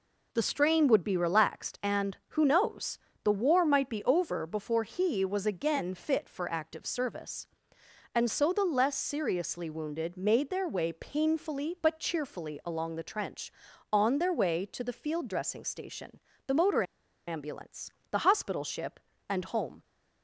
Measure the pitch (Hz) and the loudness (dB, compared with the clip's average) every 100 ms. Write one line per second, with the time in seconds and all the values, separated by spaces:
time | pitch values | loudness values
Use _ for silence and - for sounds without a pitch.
0 | _ _ _ - - - 302 320 285 214 | _ _ _ -2 -2 2 4 6 6 6
1 | 165 185 170 196 190 - - - 202 202 | 4 0 4 4 4 0 -14 -6 -2 0
2 | 196 - _ - 294 311 - - - - | -2 -6 _ 2 4 4 2 -4 -10 -12
3 | _ _ 214 202 247 359 330 285 269 214 | _ _ 0 2 4 4 4 2 0 -2
4 | - 320 349 175 160 202 - 226 214 - | 2 2 2 -4 -4 -6 -2 -2 -2 -2
5 | 370 214 190 202 196 180 294 196 180 185 | 0 2 0 0 -2 0 0 0 -2 -6
6 | - 254 - - 175 165 151 160 - - | -2 -2 -2 -6 -2 -2 -4 -10 -6 -2
7 | 247 160 135 - - _ _ _ - - | -2 -4 -10 -12 -14 _ _ _ -20 -20
8 | - 233 240 - 302 370 381 262 269 - | -4 0 0 2 2 2 2 2 0 0
9 | - 285 294 180 165 - 165 156 156 151 | -6 -4 -2 -2 -4 -6 -6 -6 -6 -4
10 | 165 180 196 233 285 370 370 190 165 - | -6 -2 2 2 2 -2 -2 0 -2 -4
11 | - 294 311 320 - 277 294 349 320 320 | -6 0 0 0 -4 -6 -6 0 -2 0
12 | - 330 285 - 156 151 175 160 165 160 | -4 -4 -4 -8 -8 -8 -6 -4 -4 -4
13 | 165 214 175 - - _ - - _ 208 | -6 -6 -6 -8 -14 _ -20 -20 _ 2
14 | 214 285 359 302 185 165 202 - 233 240 | 4 2 2 2 2 2 -2 -6 -6 -4
15 | 294 330 262 175 139 - - - - - | -4 -4 -2 -4 -4 -6 -10 -10 -10 -12
16 | - - _ _ - 277 381 311 185 _ | -14 -16 _ _ -2 2 4 2 -2 _
17 | _ _ - 160 143 131 - - - _ | _ _ -6 -6 -6 -10 -12 -16 -16 _
18 | _ 202 339 427 - 165 147 - - - | _ 2 4 2 0 -4 -4 -6 -6 -8
19 | _ _ - 190 180 233 156 165 _ _ | _ _ -4 -4 -2 -4 -4 -8 _ _
20 | _ _ | _ _